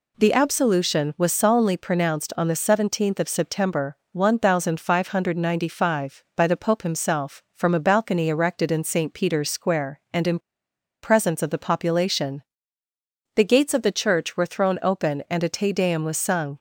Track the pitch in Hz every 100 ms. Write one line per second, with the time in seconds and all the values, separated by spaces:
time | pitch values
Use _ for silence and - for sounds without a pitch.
0 | _ _ 214 - 285 - 262 180 175 160
1 | 147 151 175 - 214 240 220 180 - 175
2 | 170 156 - - 165 160 - 214 214 -
3 | 202 196 165 - 160 - 190 160 139 -
4 | _ 175 202 233 202 180 175 165 - 175
5 | 185 196 185 170 170 170 170 - 175 151
6 | 139 - _ - 170 175 - 220 175 165
7 | - 156 135 - _ _ 175 170 156 208
8 | 220 175 160 156 170 - 165 160 160 170
9 | 156 - 185 156 147 - 185 156 139 143
10 | _ 175 170 170 _ _ _ _ _ _
11 | - 220 190 160 151 165 - 170 170 170
12 | 185 - 139 143 _ _ _ _ _ _
13 | _ _ _ - 196 247 285 269 220 -
14 | 220 170 - - 175 - 190 185 185 190
15 | 160 143 - 175 170 - 202 196 185 165
16 | 156 156 - 180 147 143